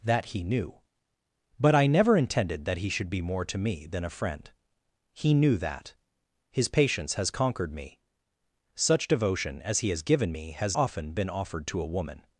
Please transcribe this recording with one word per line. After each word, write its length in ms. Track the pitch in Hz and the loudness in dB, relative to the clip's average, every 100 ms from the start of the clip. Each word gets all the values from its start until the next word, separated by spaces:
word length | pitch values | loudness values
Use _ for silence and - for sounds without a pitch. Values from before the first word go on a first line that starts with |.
That 220 | 110 117 | 0 0
he 180 | - 98 | -2 -6
knew. 320 | 87 123 92 - _ _ _ _ _ _ _ _ | -2 -2 -4 -12 _ _ _ _ _ _ _ _
But 160 | 147 | 4
I 120 | 151 139 | 6 6
never 300 | 156 220 208 | 6 6 4
intended 480 | 127 - 90 80 | 4 0 0 -2
that 140 | 78 87 | -2 -2
he 100 | 98 | -2
should 200 | - 92 | -4 -2
be 120 | 95 | -2
more 240 | 85 92 | -2 -2
to 120 | 90 98 | -2 -2
me 280 | 98 82 | -2 -4
than 180 | 78 90 | -6 -4
a 60 | 87 | -4
friend. 400 | - 101 73 - _ _ _ _ _ _ | -4 -4 -6 -12 _ _ _ _ _ _
He 200 | - 151 | -2 4
knew 240 | 147 151 104 | 6 6 4
that. 360 | 82 69 - _ _ _ _ _ _ | 0 -6 -14 _ _ _ _ _ _
His 160 | - 117 | -2 0
patience 460 | - 139 - 76 | 2 2 0 -4
has 140 | - 95 | -4 -4
conquered 420 | - 131 - 85 | 0 -2 0 -6
me. 280 | 76 67 _ _ _ _ _ _ _ _ | -6 -12 _ _ _ _ _ _ _ _
Such 320 | - - 160 - | -4 2 2 2
devotion 540 | 139 107 92 78 69 | 2 2 0 -4 -6
as 180 | 80 110 | -4 -2
he 100 | 107 | 0
has 120 | 82 | -2
given 320 | 80 147 98 | 2 2 2
me 200 | 78 80 | -4 -10
has 260 | 76 104 | -6 -4
often 400 | 92 139 - 78 | 0 -2 -2 -6
been 160 | 87 95 | -4 -2
offered 380 | 95 95 82 78 | -4 -6 -6 -6
to 120 | 90 | -4
a 60 | |
woman. 380 | 80 90 76 71 _ | -4 -4 -6 -10 _